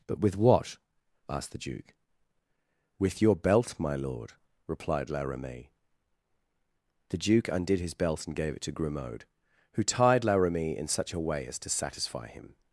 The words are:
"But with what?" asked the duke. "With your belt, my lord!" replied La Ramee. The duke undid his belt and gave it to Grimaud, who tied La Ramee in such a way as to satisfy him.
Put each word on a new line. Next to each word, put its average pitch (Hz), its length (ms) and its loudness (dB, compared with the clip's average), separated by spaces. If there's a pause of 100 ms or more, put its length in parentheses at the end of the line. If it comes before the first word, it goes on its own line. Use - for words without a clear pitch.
"But - 120 -4
with 98 160 4
what?" 104 440 6 (500)
asked 69 220 -6
the - 140 -12
duke. 62 280 -10 (1040)
"With 95 240 0
your 107 140 6
belt, 101 440 2
my 76 160 -2
lord!" 65 380 -6 (320)
replied 76 440 -2
La 71 140 -4
Ramee. 65 480 -8 (1400)
The 92 80 -4
duke 104 320 2
undid 90 300 0
his 87 160 -6
belt 80 320 -2
and 76 80 -8
gave 78 200 -2
it - 80 -12
to 78 80 -6
Grimaud, 71 540 -6 (480)
who 113 100 0
tied 123 400 4
La 107 120 4
Ramee 85 420 2
in 76 100 -6
such - 260 -4
a 87 60 -4
way 78 260 -2
as 62 140 -12
to - 100 -12
satisfy - 580 -6
him. - 280 -18 (180)